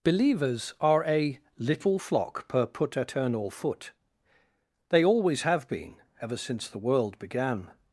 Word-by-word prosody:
Believers 165 Hz, -, +2 dB
are 155 Hz, +1 st, +5 dB
a 150 Hz, -3 st, +1 dB, 0.2 s
"little 165 Hz, +10 st, +1 dB
flock 190 Hz, -, -2 dB
per 125 Hz, -2 st, +1 dB
put 145 Hz, +5 st, -3 dB
eternal 125 Hz, -5 st, -2 dB
foot -, -, -5 dB, 1.0 s
They 170 Hz, -1 st, +7 dB
always 185 Hz, -, +4 dB
have 165 Hz, -5 st, +2 dB
been, -, -, -8 dB, 0.2 s
ever 120 Hz, +1 st, -6 dB
since 115 Hz, -3 st, -5 dB
the -, -, -11 dB
world 115 Hz, -3 st, 0 dB
began. 125 Hz, -11 st, -4 dB
135 Hz, 135 wpm, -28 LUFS, 120-165 Hz, 1.0 s, They